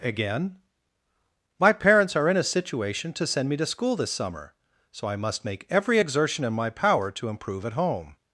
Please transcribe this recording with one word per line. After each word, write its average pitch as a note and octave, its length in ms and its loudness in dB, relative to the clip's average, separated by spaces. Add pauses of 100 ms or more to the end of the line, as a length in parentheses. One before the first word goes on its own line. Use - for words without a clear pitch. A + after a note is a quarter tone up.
Again: A#2 580 -2 (1000)
"My G3+ 140 6
parents G3+ 420 4
are D3+ 120 4
in F#3+ 100 4
a E3+ 60 2
situation D3 680 -2
to E3 140 -2
send C3+ 200 0
me C#3+ 100 0
to D#3 80 0
school B3 300 -2
this C#3+ 160 -2
summer, E2+ 440 -6 (360)
so - 160 -8
I G2+ 80 -2
must G#2+ 300 -4
make G2 240 -6
every A3 300 2
exertion D3+ 460 0
in A2+ 100 0
my A2+ 160 -2
power A#2 420 2
to - 160 -8
improve G#2 380 -8
at A2 80 -6
home." A#2+ 420 -4 (180)